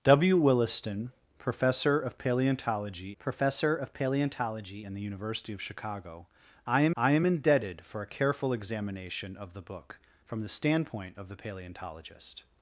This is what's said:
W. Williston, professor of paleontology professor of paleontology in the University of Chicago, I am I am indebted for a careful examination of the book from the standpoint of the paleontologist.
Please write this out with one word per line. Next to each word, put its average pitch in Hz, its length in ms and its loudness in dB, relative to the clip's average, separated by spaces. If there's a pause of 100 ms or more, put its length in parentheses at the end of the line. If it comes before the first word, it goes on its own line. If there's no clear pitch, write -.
W. 160 320 8
Williston, 120 760 2 (260)
professor 131 600 2
of 127 180 -6
paleontology 107 1000 0
professor 139 580 0
of 135 160 -8
paleontology 113 920 -2
in 98 120 -8
the 101 60 -6
University 104 500 -6
of 98 100 -10
Chicago, 87 640 -10 (400)
I 123 140 4
am 160 160 4
I 120 140 4
am 156 160 4
indebted 139 580 2
for - 180 -8
a 101 100 -10
careful 139 420 0
examination 101 800 -6
of 95 180 -12
the 95 80 -12
book - 360 -14 (260)
from 110 180 -6
the 107 60 -6
standpoint 147 680 -2
of 98 100 -10
the 98 80 -10
paleontologist. 90 1080 -12 (180)